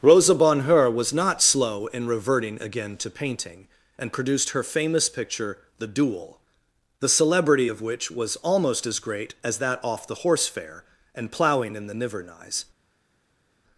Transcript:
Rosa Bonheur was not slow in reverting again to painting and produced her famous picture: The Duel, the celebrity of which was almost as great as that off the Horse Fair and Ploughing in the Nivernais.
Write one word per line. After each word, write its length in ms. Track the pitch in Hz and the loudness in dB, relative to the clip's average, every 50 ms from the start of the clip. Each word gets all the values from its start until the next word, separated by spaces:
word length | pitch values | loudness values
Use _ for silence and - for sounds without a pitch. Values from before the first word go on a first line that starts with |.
| 127 | 10
Rosa 300 | 143 170 185 156 175 185 | 10 10 10 8 6 4
Bonheur 560 | 139 156 156 151 143 131 143 170 156 135 120 | 6 6 4 4 2 4 4 6 6 6 4
was 240 | 113 120 117 - 139 | 2 0 -2 -2 -2
not 300 | 160 180 196 165 - - | 0 0 0 2 2 2
slow 420 | - - 143 123 113 107 101 107 | 2 4 2 0 -2 -2 -6 -8
in 200 | 113 - 123 120 | -8 -6 -6 -4
reverting 520 | 120 117 110 95 131 135 127 113 107 107 - | -2 -4 -2 0 0 0 0 0 -4 -8 -10
again 380 | 110 107 101 117 107 101 101 | -12 -8 -8 -8 -8 -8 -10
to 120 | - - - | -10 -10 -12
painting 560 | - - 151 135 120 - - 90 85 92 95 _ _ _ _ _ _ - | -8 -8 -8 -6 -6 -8 -10 -12 -14 -20 -20 _ _ _ _ _ _ -12
and 140 | 127 113 | -10 -8
produced 380 | - - 127 131 139 131 - - | -6 -4 -2 0 0 0 -2 -2
her 120 | - 139 | -2 -4
famous 460 | 117 - - 160 156 160 165 160 - - | -4 -2 -2 -2 -2 0 0 0 0 -2
picture: 500 | - 127 113 - - - 113 101 95 - _ _ _ _ | -4 -6 -8 -8 -6 -8 -8 -8 -8 -12 _ _ _ _
The 100 | 113 107 | -12 -6
Duel, 500 | 98 139 147 131 101 87 80 - - _ _ _ _ _ _ _ _ _ _ _ _ _ | -2 0 0 0 0 -6 -12 -14 -20 _ _ _ _ _ _ _ _ _ _ _ _ _
the 80 | 139 131 | 0 0
celebrity 600 | - - 160 156 175 180 170 156 147 135 127 | 4 4 4 4 4 2 4 4 4 4 4
of 140 | 117 110 101 | 0 -2 -4
which 300 | 110 113 120 120 - - | -6 -6 -6 -6 -8 -10
was 240 | - 120 113 104 - | -6 -6 -6 -6 -6
almost 480 | - - 165 190 196 170 135 113 - - | -4 0 0 2 2 2 2 0 -2 -4
as 140 | 117 104 - | -4 -6 -6
great 340 | - 117 104 101 110 - - _ - | -6 -6 -8 -8 -8 -12 -14 _ -6
as 140 | 120 110 | -6 -4
that 260 | 104 135 127 127 - - | -2 -2 -4 -4 -4 -4
off 240 | 120 110 - - | -6 -6 -6 -8
the 140 | - 113 - | -12 -12 -4
Horse 260 | - 175 160 139 - | 0 0 2 2 0
Fair 360 | - - 104 85 78 80 85 _ _ _ _ _ _ _ | -4 -6 -10 -12 -12 -18 -20 _ _ _ _ _ _ _
and 160 | - 117 107 | -12 -10 -10
Ploughing 440 | - - 170 151 147 135 117 107 107 | -2 0 2 2 2 0 -2 -4 -8
in 120 | 107 104 | -10 -12
the 80 | 104 104 | -10 -8
Nivernais. 680 | 113 123 120 107 98 87 85 82 82 87 92 - - - - _ _ _ _ _ _ _ _ _ _ _ _ _ _ _ _ _ _ _ _ _ | -6 -6 -6 -6 -10 -10 -12 -18 -20 -14 -10 -10 -10 -10 -12 _ _ _ _ _ _ _ _ _ _ _ _ _ _ _ _ _ _ _ _ _